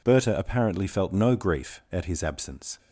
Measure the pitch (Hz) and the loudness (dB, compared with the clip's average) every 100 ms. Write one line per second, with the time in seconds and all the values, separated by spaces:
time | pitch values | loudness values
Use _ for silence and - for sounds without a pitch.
0 | 120 127 123 87 - 123 113 87 95 101 | 6 4 4 0 0 0 0 0 -2 0
1 | 95 95 113 123 95 76 62 - _ 90 | 0 2 2 2 0 -2 -4 -16 _ -6
2 | 85 82 80 71 - 64 - - _ | -4 -4 -4 -6 -12 -14 -14 -16 _